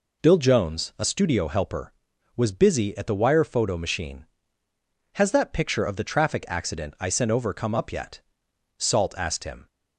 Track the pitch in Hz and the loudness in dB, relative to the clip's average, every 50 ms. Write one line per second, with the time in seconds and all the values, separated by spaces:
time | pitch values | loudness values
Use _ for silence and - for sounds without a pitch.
0 | _ _ _ _ - 151 185 175 127 127 127 117 90 80 80 82 - - _ - | _ _ _ _ 6 6 6 6 6 6 6 6 4 0 -4 -6 -8 -10 _ -6
1 | 107 - - - 202 170 135 101 85 73 78 98 90 - - 76 64 - _ _ | -4 -4 0 0 2 2 2 2 0 0 0 -2 -2 -2 -4 -8 -8 -10 _ _
2 | _ _ _ _ _ _ _ - 120 110 95 - 185 208 175 127 101 101 - - | _ _ _ _ _ _ _ -2 -2 -2 2 4 4 4 4 2 -2 -4 -4 -8
3 | 104 - 104 98 110 127 151 160 147 - - 123 110 98 90 85 85 82 - - | -4 -4 0 0 2 2 4 2 2 2 0 -2 0 0 -2 -4 -4 -6 -6 -6
4 | 85 71 67 65 - _ _ _ _ _ _ _ _ _ _ _ _ _ _ _ | -8 -10 -12 -16 -18 _ _ _ _ _ _ _ _ _ _ _ _ _ _ _
5 | _ _ _ - 202 196 - 285 269 - - - 151 - - 117 95 78 98 95 | _ _ _ 0 0 2 2 0 0 0 -4 -4 -4 -2 -2 -2 -2 -2 -4 -6
6 | 107 - - 151 156 147 - 98 - - 92 85 - - - 80 76 73 - _ | -8 -2 0 0 0 0 -2 -6 -6 -4 -6 -6 -4 -6 -8 -8 -8 -10 -8 _
7 | 98 92 - - 127 110 110 127 123 104 87 - - 107 110 113 - - 87 73 | -4 -4 -2 0 0 0 0 0 0 -4 -4 -4 -4 -2 -2 -2 -4 -4 -8 -10
8 | 62 - - - _ _ _ _ _ _ _ _ _ _ _ _ - - - 110 | -10 -10 -14 -20 _ _ _ _ _ _ _ _ _ _ _ _ -2 0 2 2
9 | 98 87 - 95 90 80 - - - 76 65 60 - _ _ _ _ _ _ | 2 0 -2 -6 -4 -4 -4 -6 -8 -10 -12 -14 -20 _ _ _ _ _ _